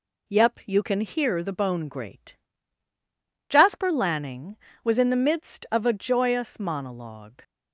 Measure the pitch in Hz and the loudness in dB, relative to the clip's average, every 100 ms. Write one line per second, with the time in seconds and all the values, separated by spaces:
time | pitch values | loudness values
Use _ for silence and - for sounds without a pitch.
0 | _ _ _ 202 226 - - 190 - 196 | _ _ _ 4 4 0 0 0 2 -2
1 | 214 - 277 170 175 185 196 175 151 139 | -2 -2 0 0 -4 -2 -2 -2 -4 -8
2 | 104 - - - _ _ _ _ _ _ | -10 -12 -20 -20 _ _ _ _ _ _
3 | _ _ _ _ _ 262 392 - 370 302 | _ _ _ _ _ 6 6 4 -2 0
4 | 185 156 143 123 160 214 - - 226 226 | 0 0 -4 -8 -12 -16 -20 -6 0 2
5 | 247 254 262 320 - - - 233 226 208 | 2 2 2 0 -6 -14 -4 0 0 -2
6 | - 247 247 247 233 - 190 147 131 120 | -2 0 2 -2 -4 -6 -4 -4 -6 -10
7 | 117 110 107 123 - _ _ | -12 -14 -16 -20 -20 _ _